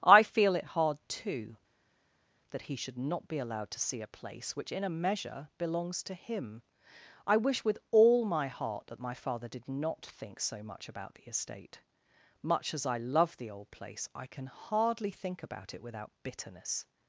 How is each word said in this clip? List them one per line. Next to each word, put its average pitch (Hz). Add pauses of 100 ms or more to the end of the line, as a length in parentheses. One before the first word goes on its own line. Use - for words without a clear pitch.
"I 208
feel 202
it -
hard 156 (100)
too, 113 (960)
that 139
he 139
should 123
not 143
be 156
allowed 113
to -
see -
a 107
place -
which, -
in 196
a 196
measure, 165
belongs 170
to 190
him. 135 (680)
I 208
wish 240
with 208 (140)
all 233
my 156
heart 120
that 117
my 123
father 120
did 117
not 143
think -
so 107
much -
about 101
the -
estate. - (600)
Much 160
as 147
I 123
love 135
the 113
old 101
place, -
I 127
can 131
hardly 220
think -
about 98
it -
without 110 (120)
bitterness. - (240)